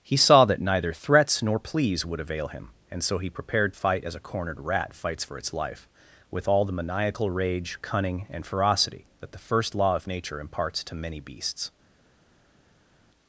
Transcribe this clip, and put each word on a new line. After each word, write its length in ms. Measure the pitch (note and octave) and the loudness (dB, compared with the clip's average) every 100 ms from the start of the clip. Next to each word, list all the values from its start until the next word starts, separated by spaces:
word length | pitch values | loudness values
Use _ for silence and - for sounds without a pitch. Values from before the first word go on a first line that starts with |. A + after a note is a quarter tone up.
He 140 | - C#3 | 0 4
saw 280 | - C#3+ | 10 10
that 160 | A#2 F#2+ | 10 4
neither 320 | F#2+ F#2+ E2+ | 2 0 0
threats 500 | - - D3 C#3+ - | -6 4 4 6 0
nor 160 | A2 A2 | 0 -2
pleas 460 | - D#3+ B2 F2 | -2 -2 0 0
would 140 | E2+ E2 | -4 -6
avail 280 | D#2 D#2 C#2+ | -4 -6 -6
him 220 | B1+ - - _ | -8 -14 -20 _
and 160 | F#2 | -4
so 140 | - F#2+ | -2 -2
he 100 | F#2 | -4
prepared 440 | - - A2 G2+ | -8 -2 0 0
fight 340 | - F#2+ F#2 D2 | 0 0 0 -4
as 80 | |
a 60 | E2+ | -10
cornered 380 | - G2+ E2+ C2+ | -8 -6 -4 -6
rat 360 | D2 F#2 D2+ | -2 -2 -2
fights 280 | - F2 E2 | -6 -6 -6
for 160 | - C2+ | -8 -8
its 160 | - | -6
life 360 | D#2+ D2 - - _ - - _ | -4 -6 -8 -18 _ -20 -20 _
with 180 | F2+ F#2 | -4 2
all 160 | G2+ | 2
the 80 | G2+ | 2
maniacal 560 | F2+ E2+ F#2+ G#2 - G#2 | -2 -4 -2 -2 0 -2
rage, 500 | F2+ F#2 F2+ F2 - | 0 0 -2 -4 -10
cunning, 460 | - G2+ F#2+ F2+ G#2 | -4 -2 -2 -4 -8
and 160 | E2+ D#2+ | -10 -6
ferocity 600 | F#2+ G2+ F#2+ - - - _ | 2 2 4 0 -4 -18 _
that 120 | - | -16
the 60 | - | -16
first 360 | - A2+ A2 | 0 0 0
law 220 | G#2 G2 F2 | 2 2 2
of 100 | - | -2
nature 320 | F2+ - D2 | -6 -6 -10
imparts 460 | D2+ - E2 - | -8 -4 -4 -4
to 100 | - | -8
many 240 | E2 E2 D#2 | -8 -8 -8
beasts. 540 | C#2 B1 - - - _ _ _ _ _ _ _ _ _ _ _ _ _ _ _ | -12 -8 -8 -6 -10 _ _ _ _ _ _ _ _ _ _ _ _ _ _ _